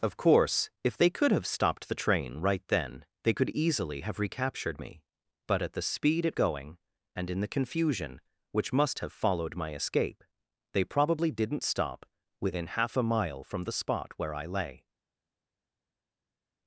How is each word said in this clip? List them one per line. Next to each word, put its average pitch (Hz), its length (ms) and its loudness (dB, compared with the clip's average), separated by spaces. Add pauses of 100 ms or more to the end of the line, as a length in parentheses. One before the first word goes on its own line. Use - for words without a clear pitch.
Of 107 160 -2
course, 113 540 4 (120)
if 123 140 -2
they 175 140 6
could 285 200 2
have 117 140 2
stopped - 420 0
the - 140 -4
train 73 380 0
right 95 300 2
then, 69 360 -2 (180)
they 113 100 4
could 120 180 0
easily 95 500 0
have 101 180 -4
recaptured 104 600 -4
me, 57 240 -12 (420)
but 95 160 2
at 85 120 -4
the 92 80 -2
speed 160 440 0
it 160 120 -2
going 78 460 -2 (360)
and 90 160 -4
in 92 100 0
the 104 140 -4
confusion 123 680 -2 (300)
which 107 220 0
must 143 260 0
have 76 140 -6
followed 85 420 0
my 80 200 -4
escape, 85 500 -2 (480)
they 95 100 2
probably 151 480 0
didn't 110 320 -2
stop 69 420 -4 (360)
within 87 260 -2
half 113 300 -2
a 123 60 2
mile 95 400 0
from 92 200 -6
the 101 160 -4
spot 104 380 -4
where 78 180 -4
I 76 120 -6
lay. 87 380 -6 (1800)